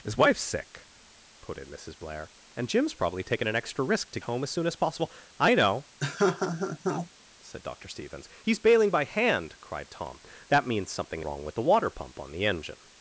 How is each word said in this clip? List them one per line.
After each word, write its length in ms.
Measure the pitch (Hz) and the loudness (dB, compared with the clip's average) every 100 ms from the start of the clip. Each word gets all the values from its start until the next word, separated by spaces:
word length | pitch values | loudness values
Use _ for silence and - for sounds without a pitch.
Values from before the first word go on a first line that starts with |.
"His 140 | - 113 | -4 4
wife's 240 | 160 240 | 6 6
sick," 440 | - 78 - - - - - - - - | -2 -4 -6 -16 -20 -20 -20 -20 -20 -16
put 180 | - - | -12 -10
in 100 | 69 | -10
Missus 260 | 73 - | -14 -14
Blair, 360 | 76 78 78 78 - - | -12 -12 -10 -12 -18 -14
"and 140 | - 123 | -8 0
Jim's 260 | 226 302 | 0 0
probably 280 | - 117 92 | 0 -2 0
taken 240 | - 120 107 | -2 0 0
an 80 | |
extra 300 | 113 - - | -2 -4 -4
risk 240 | 131 - - | 0 0 -2
to 80 | - | -8
home 200 | - 123 | -4 -4
as 80 | 139 | -2
soon 160 | - 165 | -2 -2
as 80 | |
possible." 360 | - 165 - 160 - - - | 0 -2 -2 -6 -6 -20 2
"I 160 | 175 | 4
know," 300 | 233 104 113 - - 143 - 196 - 185 165 190 156 185 160 170 - - - | 6 4 2 -4 -6 -6 2 2 2 -2 -2 -4 -2 -2 -2 -6 -12 -20 -20
said 240 | - 80 | -16 -10
Doctor 260 | - 65 - | -10 -10 -12
Stevens. 400 | - 71 71 - - | -12 -12 -12 -16 -6
"He's 160 | - 220 | -2 2
bailing 320 | 220 226 208 | 6 6 6
by 140 | 170 | 2
hand," 520 | 139 208 233 117 80 - | 0 0 2 0 -4 -14
cried 300 | - 73 73 | -10 -10 -10
Tom. 300 | - 76 62 - - - | -10 -10 -10 -20 -20 2
"That 180 | 143 123 | 2 4
means 240 | 110 92 | -2 -2
something 300 | - - 82 | -6 -6 -6
wrong 220 | 78 71 | -6 -6
with 100 | 76 | -6
the 80 | 113 | -2
water 280 | 135 220 120 | 2 4 2
pump 280 | - 65 - | -6 -12 -12
on 140 | 69 | -10
the 120 | 80 | -2
engine." 340 | 104 87 73 - - - | 0 0 -6 -16 -20 -20